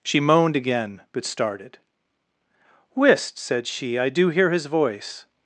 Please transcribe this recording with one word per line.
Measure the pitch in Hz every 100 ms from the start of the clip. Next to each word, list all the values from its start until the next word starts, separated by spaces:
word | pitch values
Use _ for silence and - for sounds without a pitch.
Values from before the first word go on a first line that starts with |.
She | - 151
moaned | 147 160 165
again, | 147 127 120 107 98 _
but | 127
started. | - - 110 101 95 - _ _ _ _ _ _ _ _ _ _ _
"Whist," | - 277 180 - -
said | - 123 120
she; | - 131 120
"I | 131
do | 139 180
hear | 156 185
his | 170
voice." | 143 160 139 104 - - _ _